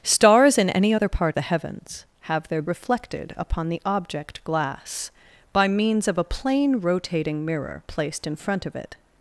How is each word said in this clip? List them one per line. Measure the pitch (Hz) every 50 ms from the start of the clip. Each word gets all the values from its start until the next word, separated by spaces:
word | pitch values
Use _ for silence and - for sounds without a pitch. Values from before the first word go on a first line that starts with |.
| -
Stars | - - - 226 214 214 233 269 285 269
in | 240 196 185
any | - 185 196 214 220
other | 214 208 196
part | - - 175 160 -
the | -
heavens | 139 - 175 156 - - - - - - - - - _ _ _
have | - - 160 156 156
their | - 170 160 151
reflected | 170 170 - - - 240 226 - - - - - - -
upon | - 170 _ - 170 160 165
the | 170 165 _
object | 196 202 202 175 - - 147 151 - - - _
glass | - 160 160 147 135 135 - - - - - - - _ _ - - - _ _ _
by | _ 196 196
means | 196 196 208 214 220 220 214 -
of | 208 175
a | 175 170
plane | - - - - 262 269 277 285 277 262
rotating | 226 175 175 180 185 - - 175 160 151 156 151 151 151
mirror | 160 160 147 135 - 71 - _ -
placed | - - 151 151 151 - -
in | 156 151
front | - - - 196 185 -
of | 156 -
it. | - - - - _ _ _ _ _